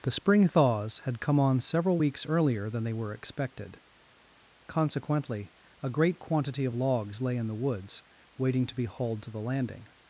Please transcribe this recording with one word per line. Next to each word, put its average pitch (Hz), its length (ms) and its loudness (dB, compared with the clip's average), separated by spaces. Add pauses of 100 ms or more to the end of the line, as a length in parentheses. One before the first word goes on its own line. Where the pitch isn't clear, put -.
The 127 80 0
spring 202 360 6
thaws 113 580 4
had 123 140 -4
come 143 200 2
on 135 200 4
several 170 400 0
weeks 147 300 0
earlier 139 420 2
than 113 140 -2
they 113 100 -2
were 110 200 -4
expected, - 680 -8 (880)
consequently 143 840 -2 (300)
a 139 60 -4
great 156 300 2
quantity 139 460 -2
of 120 100 -2
logs 117 480 -2
lay 123 160 0
in 113 100 -2
the 110 80 -4
woods 107 480 -4 (340)
waiting 131 280 2
to - 100 -10
be 123 100 -2
hauled 113 360 -4
to - 80 -12
the 107 100 -8
landing. 113 480 -4 (220)